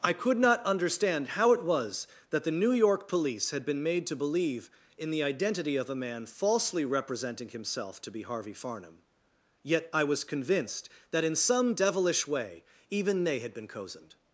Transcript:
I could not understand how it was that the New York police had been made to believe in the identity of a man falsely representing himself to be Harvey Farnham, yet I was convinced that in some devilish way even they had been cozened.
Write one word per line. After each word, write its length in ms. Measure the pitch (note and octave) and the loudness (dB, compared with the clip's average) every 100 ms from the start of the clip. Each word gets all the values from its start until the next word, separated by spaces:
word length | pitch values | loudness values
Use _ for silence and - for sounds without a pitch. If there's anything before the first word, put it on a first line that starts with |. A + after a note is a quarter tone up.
I 100 | E3+ | 0
could 240 | F3 B3 A#3+ | 2 2 4
not 240 | B3 A#3 | 4 4
understand 640 | G3 F#3+ E3+ - G3+ D#3+ B2+ | 2 2 0 2 2 2 -2
how 240 | F3+ A#3+ | 2 4
it 100 | A#3 | 4
was 440 | F3 D#3 A2 F#2+ - - _ | 4 2 0 -6 -10 -16 _
that 120 | D#3 | -2
the 80 | D#3+ | 0
New 200 | D#3+ A3+ | 2 4
York 360 | B3 G#3+ G3 - | 6 6 4 0
police 440 | F3+ D3 A2 - | 0 0 -2 -4
had 120 | C#3+ | -4
been 200 | B2+ C#3+ | -2 -2
made 240 | D#3 F3 E3+ | 0 -2 -2
to 80 | |
believe 560 | D3 D3 E3+ E3+ A#2+ - _ _ - | -4 0 0 0 -2 -10 _ _ -10
in 140 | D#3+ | -4
the 100 | D#3 | -2
identity 540 | C#3+ C3 G3+ G3+ D3+ | -2 0 -2 0 0
of 160 | C#3 B2+ | -2 -2
a 40 | |
man 300 | C3 B2+ A#2 | -4 -4 -8
falsely 580 | A2+ - G3 A3+ - F3 | -10 -2 2 2 2 0
representing 680 | C#3 C#3 - A#2+ B2 A2+ A#2 | 0 0 0 -4 -4 -6 -10
himself 520 | A#2 G#2+ - G2 - | -8 -6 -6 -8 -10
to 100 | - | -12
be 120 | G#2+ | -10
Harvey 300 | F#2+ A#2 G#2 | -6 -8 -8
Farnham, 500 | G2 B2+ A2+ E2+ E2+ _ _ _ _ _ _ | -10 -8 -8 -12 -20 _ _ _ _ _ _
yet 280 | C#3 D#3+ E3 | 0 0 0
I 100 | D#3 | 0
was 200 | D3 C#3+ | 2 0
convinced 680 | - D3 B2+ F#3+ A2 - - - _ | -2 -4 0 0 0 -8 -12 -20 _
that 120 | E3 | 0
in 120 | D#3+ | 0
some 400 | D#3 - B3 B3 | 0 2 4 2
devilish 520 | F#3+ G3 F#3+ F3+ - - | 4 2 4 2 0 0
way 360 | C#3+ G#2+ E2+ _ _ _ | -2 -4 -10 _ _ _
even 360 | G3+ G3 F#3+ | 0 2 2
they 160 | E3+ C3 | 2 0
had 120 | A#2 | -4
been 160 | A2 G#2+ | -10 -10
cozened. 480 | A2+ F#2+ - D#2+ - _ | -10 -10 -14 -20 -20 _